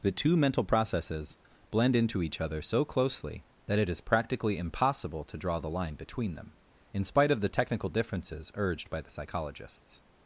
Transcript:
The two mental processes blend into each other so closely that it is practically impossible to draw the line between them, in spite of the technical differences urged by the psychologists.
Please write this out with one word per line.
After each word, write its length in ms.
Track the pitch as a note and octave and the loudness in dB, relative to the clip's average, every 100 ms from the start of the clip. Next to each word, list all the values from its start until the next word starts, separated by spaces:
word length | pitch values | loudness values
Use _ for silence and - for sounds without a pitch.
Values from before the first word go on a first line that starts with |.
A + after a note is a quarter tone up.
The 100 | G2+ | 0
two 240 | - D#3 | 2 4
mental 280 | F3 C#3 C3 | 6 4 2
processes 720 | G2 A2 A2 F2 - D#2+ D2+ - _ - - | 4 2 4 0 -2 -4 -6 -12 _ -20 -2
blend 260 | G#2+ B2+ | 2 4
into 280 | B2 A2+ G2 | 4 4 2
each 180 | E2 - | 0 -2
other 200 | D#2+ D#2 | -2 -4
so 220 | - A#2 | 0 0
closely 640 | D3 C3+ C3 - D2+ D#2+ - _ - | 2 0 0 -2 -8 -10 -14 _ -2
that 120 | G#2 | 2
it 80 | F#2+ | 2
is 140 | E2+ | 0
practically 560 | - A2+ A#2 A#2+ A2 F2 | 2 2 2 -2 0 0
impossible 680 | E2+ - C3+ C#3 E2 D#2+ | -4 2 2 2 -6 -8
to 120 | D2+ D#2 | -8 -6
draw 220 | F2 E2+ | -2 -2
the 100 | D#2 | -2
line 260 | F2 E2+ | -2 -4
between 380 | D2 D2 - A2 | -6 -8 -4 -4
them, 200 | D2 - - _ _ _ | -6 -12 -20 _ _ _
in 100 | G2 | -4
spite 280 | F#2+ C#3+ D3 | 2 4 4
of 100 | C3 | 4
the 80 | G2 | 2
technical 400 | - B2+ A2+ F#2+ | 0 0 -2 0
differences 640 | G#2+ A2 F#2+ - D2+ D2+ | -2 0 -4 -6 -10 -10
urged 340 | - G2 D#2+ - | -2 -2 -2 -4
by 120 | D#2+ | -8
the 80 | D2+ | -6
psychologists. 920 | - D2 F2+ D2+ C#2 - - - - _ _ | -10 -6 -4 -6 -8 -14 -14 -14 -16 _ _